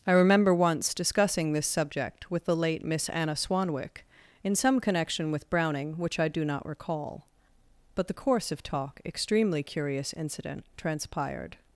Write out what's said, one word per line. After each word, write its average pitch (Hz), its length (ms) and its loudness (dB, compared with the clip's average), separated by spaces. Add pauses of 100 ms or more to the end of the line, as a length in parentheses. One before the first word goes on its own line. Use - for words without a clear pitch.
I 185 60 6
remember 190 400 8
once 170 420 2
discussing 175 580 0
this 151 140 0
subject - 640 -4
with 175 140 -4
the 175 100 2
late 165 280 0
Miss 160 260 -2
Anna 156 260 -2
Swanwick 185 680 -4 (400)
in 196 120 0
some 262 240 4
connection 170 520 0
with 151 180 -4
Browning 156 440 0
which 170 260 -4
I 160 80 4
do 156 160 -2
not 147 220 -2
recall, - 600 -8 (680)
but 185 140 -2
the 196 60 -6
course - 380 0
of 151 120 -6
talk 139 420 -6
extremely 208 560 2
curious 143 520 -4
incident 151 520 -8 (100)
transpired. 147 840 -6 (180)